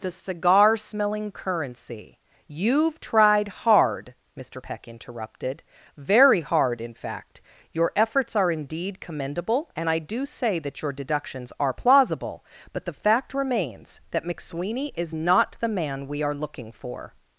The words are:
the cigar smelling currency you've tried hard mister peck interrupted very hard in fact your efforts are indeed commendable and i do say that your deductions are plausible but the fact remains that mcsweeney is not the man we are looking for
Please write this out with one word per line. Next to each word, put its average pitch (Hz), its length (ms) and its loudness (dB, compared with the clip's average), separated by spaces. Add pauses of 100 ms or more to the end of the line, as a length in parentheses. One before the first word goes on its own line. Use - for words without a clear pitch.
the 185 100 -4
cigar 190 640 4
smelling 208 540 -2
currency 123 880 -6 (280)
you've 262 520 0
tried 208 500 4
hard 127 680 2 (200)
mister 135 240 -10
peck 123 300 -10
interrupted 117 760 -8 (320)
very 202 440 6
hard 135 400 2
in 117 140 -8
fact - 460 -8 (320)
your 165 240 2
efforts 226 400 0
are 190 120 4
indeed 165 520 -4
commendable 170 760 -4
and 165 160 -2
i 165 80 0
do 220 260 -4
say 208 360 -2
that 143 200 -8
your 143 120 -4
deductions 135 680 -6
are 139 140 0
plausible 175 760 2 (280)
but - 120 -6
the 156 80 -4
fact 220 400 0
remains 214 680 -4 (100)
that 160 120 0
mcsweeney 190 720 -4
is 160 200 -4
not 175 480 2
the 233 80 0
man 143 400 -4
we 147 120 -4
are 147 140 0
looking 143 380 -8
for - 420 -10 (240)